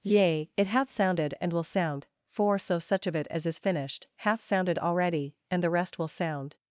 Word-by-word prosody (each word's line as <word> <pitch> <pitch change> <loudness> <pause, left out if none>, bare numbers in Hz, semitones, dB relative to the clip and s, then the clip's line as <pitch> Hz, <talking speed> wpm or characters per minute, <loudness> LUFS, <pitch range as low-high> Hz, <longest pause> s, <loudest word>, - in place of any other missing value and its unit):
Yea 180 -7 +4
it 200 0 +4
hath 260 +6 +2
sounded, 185 - +1
and 175 -1 -2
will 170 0 0
sound; 160 -5 -1 0.2
for 205 -2 +2
so 180 -3 0
such 190 +4 0
of 175 - -2
it 150 -2 -1
as 165 -1 -4
is 165 -1 -1
finished, 145 -9 -2
hath 215 +1 +1
sounded 185 -5 +1
already, 170 -4 0
and 180 -1 0
the 170 - +3
rest 175 +1 0
will 165 - -1
sound. 150 -3 -3
175 Hz, 205 wpm, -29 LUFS, 160-195 Hz, 0.2 s, Yea